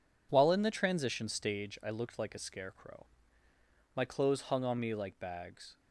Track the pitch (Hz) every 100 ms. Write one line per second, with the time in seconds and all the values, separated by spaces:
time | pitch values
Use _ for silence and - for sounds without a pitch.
0 | _ _ _ 135 147 185 214 - 185 180
1 | 127 - 110 - 107 101 101 - 107 110
2 | 123 - 107 - - - 95 - - -
3 | - _ _ _ _ _ _ _ _ -
4 | 123 - 139 139 - 131 127 120 117 107
5 | 98 - 92 87 87 110 - - _